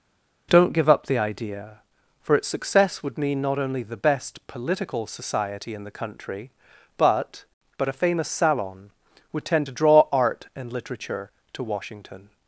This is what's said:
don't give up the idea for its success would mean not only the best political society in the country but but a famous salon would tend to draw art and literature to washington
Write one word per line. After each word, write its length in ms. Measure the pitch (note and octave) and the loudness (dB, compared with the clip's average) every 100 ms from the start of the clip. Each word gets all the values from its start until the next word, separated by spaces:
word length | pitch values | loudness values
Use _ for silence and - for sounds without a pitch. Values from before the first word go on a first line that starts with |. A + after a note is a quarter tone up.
| _ _ _ _ - | _ _ _ _ 6
don't 240 | F3 F3 | 6 6
give 160 | E3 D3 | 2 4
up 160 | C#3 - | 4 2
the 140 | B2+ | -2
idea 580 | G#2+ G#2 G#2+ G2+ G#2 G#2+ _ _ _ _ | -2 -4 -8 -8 -12 -20 _ _ _ _
for 100 | - | 0
its 140 | D3 - | 2 2
success 560 | - - G3 G3 - | -8 2 4 4 0
would 140 | C#3+ A#2+ | -8 -4
mean 220 | C#3+ C#3 | -2 0
not 200 | C#3 C#3 | 0 0
only 240 | C3+ C3 | -2 -4
the 120 | G#2+ A2+ | -6 0
best 500 | D3+ C#3 - - - | 0 0 -4 -16 -14
political 580 | B2 B2+ F#3+ E3 B2 G#2+ | -8 -4 -4 -4 -6 -6
society 720 | - - A#2 G2+ G2+ - G#2+ | -10 -4 -2 -2 -6 -8 -10
in 80 | |
the 80 | G2+ | -10
country 580 | - A2+ G#2+ - G2 B2+ _ _ - _ - | -8 -10 -8 -8 -8 -10 _ _ -20 _ 0
but 480 | D3+ A2 - - - _ _ - | 2 2 -4 -14 -20 _ _ -4
but 140 | C3+ | -4
a 120 | - | 0
famous 280 | F3 E3+ D3+ | 0 0 -4
salon 600 | - E3 C3+ G2 F#2+ G2+ _ _ _ _ | 0 2 2 -4 -10 -20 _ _ _ _
would 100 | D#3 | -8
tend 240 | - D#3+ C#3 | 0 0 0
to 60 | |
draw 340 | B2 D#3 D3+ - | 2 8 8 8
art 360 | C3+ A#2+ - - | 2 2 -2 -14
and 160 | - A#2+ | -14 -8
literature 600 | B2 - - - G2+ G2+ _ _ | -8 -8 -12 -6 -6 -6 _ _
to 100 | - | -10
washington 640 | A#2 G2+ - G#2 G2+ G2+ G2+ _ | -6 -6 -6 -14 -14 -18 -18 _